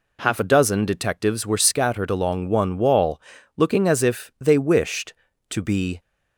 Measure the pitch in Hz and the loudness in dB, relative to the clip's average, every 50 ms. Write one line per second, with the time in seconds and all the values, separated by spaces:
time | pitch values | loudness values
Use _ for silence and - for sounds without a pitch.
0 | _ _ _ - - 120 117 - 107 92 135 143 139 104 101 101 107 95 98 - | _ _ _ -4 -2 -2 -2 -2 0 4 4 4 4 4 0 0 0 -2 -2 -4
1 | - 107 87 _ - 107 113 113 - 104 107 104 - - - - 131 123 117 107 | -4 -6 -4 _ -2 -2 -2 -2 -4 -4 -2 0 0 0 0 0 -2 -2 -2 -4
2 | 98 90 98 92 92 90 90 92 90 90 107 110 101 92 90 92 113 139 139 110 | -4 -2 -2 0 0 -2 -2 -2 -2 0 0 0 0 0 -2 0 0 2 2 2
3 | 87 80 76 _ _ - - - _ _ _ - 156 160 - 202 196 180 156 120 | 2 0 -4 _ _ -20 -20 -20 _ _ _ -2 0 0 2 0 2 2 2 2
4 | 131 123 120 - - - _ _ 131 151 151 143 135 147 170 120 73 - - - | 2 0 0 -2 -14 -20 _ _ 2 2 2 2 4 2 2 2 2 -2 -8 -10
5 | - - - _ _ _ _ _ _ _ - 110 95 107 101 98 92 90 87 85 | -10 -12 -18 _ _ _ _ _ _ _ -8 -6 -2 -2 -2 -2 -2 -4 -6 -10
6 | _ _ _ _ _ _ _ | _ _ _ _ _ _ _